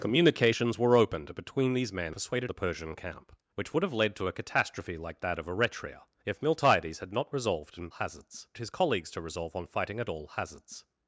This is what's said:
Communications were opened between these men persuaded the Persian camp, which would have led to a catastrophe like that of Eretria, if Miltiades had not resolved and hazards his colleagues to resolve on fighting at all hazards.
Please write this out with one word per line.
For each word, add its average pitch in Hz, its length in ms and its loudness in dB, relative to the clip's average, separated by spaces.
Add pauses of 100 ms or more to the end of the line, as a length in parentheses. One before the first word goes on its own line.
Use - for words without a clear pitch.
Communications 120 760 4
were 120 180 8
opened 80 380 4
between 127 400 0
these 123 180 -2
men 87 220 -4
persuaded 123 400 -4
the 117 80 -6
Persian 80 400 -4
camp, - 400 -12 (220)
which - 180 -6
would 160 80 2
have 185 100 -2
led 107 220 2
to 95 140 -2
a 87 40 -2
catastrophe - 640 -4
like 82 240 -10
that 87 160 -2
of 85 120 -8
Eretria, 98 540 -4 (220)
if 104 160 -4
Miltiades 110 600 2
had 92 120 -10
not 123 220 -2
resolved 101 420 -2
and 87 160 -8
hazards - 640 -10
his 117 140 -8
colleagues 120 400 0
to 90 100 -6
resolve 82 340 -6
on 87 120 -6
fighting 101 320 -4
at 117 100 -4
all 78 200 -6
hazards. - 560 -10 (220)